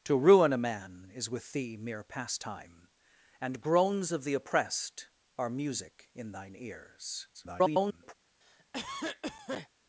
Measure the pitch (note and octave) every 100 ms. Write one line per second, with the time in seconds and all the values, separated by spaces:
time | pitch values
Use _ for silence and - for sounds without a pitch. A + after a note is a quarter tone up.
0 | - C3+ D3+ G3 D#3 B2+ A#2+ G#2 F#2+ F2+
1 | F#2+ A2+ A2+ A#2 - C#3+ B2 A2 A2+ G#2+
2 | - C#3 A#2+ - - F#3 C3 E2+ E2+ _
3 | _ _ _ _ B2+ B2+ D3+ E3+ F#3+ G3+
4 | E3+ E3 C3+ C#3 - D#3+ A#2 - - -
5 | - _ _ - A#2+ B2+ D3 A2+ E2+ -
6 | - A#2+ A2+ F#2+ G2 G#2 A#2+ E2 - -
7 | - - - - - F2 F#2+ G2+ G2+ -
8 | - - _ _ _ _ _ B3 B5+ C6+
9 | - - - - - A#3 D#3 _